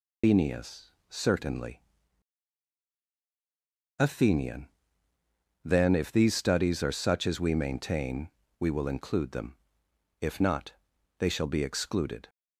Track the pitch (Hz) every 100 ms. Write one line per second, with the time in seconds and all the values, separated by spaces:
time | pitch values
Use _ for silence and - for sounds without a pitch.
0 | _ _ 113 101 76 60 58 - - _
1 | _ - - 92 73 62 60 62 _ _
2 | _ _ _ _ _ _ _ _ _ _
3 | _ _ _ _ _ _ _ _ _ -
4 | 143 - 120 80 64 60 67 _ _ _
5 | _ _ _ _ _ _ - 90 90 90
6 | 76 113 110 - - 90 87 85 71 -
7 | - 87 - 82 87 80 69 65 - 80
8 | 65 65 80 _ _ _ 85 73 69 67
9 | - 95 67 65 58 _ _ _ _ _
10 | _ _ 80 - 95 73 - _ _ _
11 | _ _ 92 - 76 78 69 - - 101
12 | 65 57 - _ _